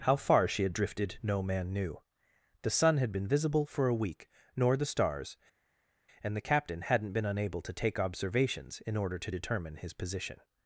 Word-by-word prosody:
How 135 Hz, -, +5 dB
far 140 Hz, -, +5 dB
she 100 Hz, -, 0 dB
had 95 Hz, -2 st, 0 dB
drifted 100 Hz, 0 st, -2 dB
no 100 Hz, -3 st, 0 dB
man 95 Hz, -1 st, -2 dB
knew. 95 Hz, -5 st, -3 dB, 0.6 s
The -, -, +1 dB
sun 160 Hz, -1 st, +6 dB
had 125 Hz, -5 st, +1 dB
been 100 Hz, 0 st, -3 dB
visible 150 Hz, +3 st, +3 dB
for 140 Hz, -2 st, 0 dB
a 120 Hz, -, +3 dB
week, 105 Hz, -8 st, -4 dB, 0.3 s
nor 125 Hz, 0 st, +5 dB
the 145 Hz, +2 st, 0 dB
stars, 70 Hz, -, -1 dB, 0.8 s
and 105 Hz, 0 st, -3 dB
the 105 Hz, -, -3 dB
captain 145 Hz, -, +1 dB
hadn't 105 Hz, -3 st, +1 dB
been 110 Hz, -1 st, 0 dB
unable 100 Hz, -4 st, -2 dB
to -, -, -8 dB
take 110 Hz, -1 st, -1 dB
observations 100 Hz, +7 st, -1 dB
in 110 Hz, -1 st, -2 dB
order 95 Hz, -3 st, -2 dB
to 85 Hz, -, -6 dB
determine 90 Hz, -4 st, -4 dB
his 85 Hz, +2 st, -9 dB
position. 90 Hz, +2 st, -6 dB
105 Hz, 190 wpm, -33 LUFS, 95-125 Hz, 0.8 s, sun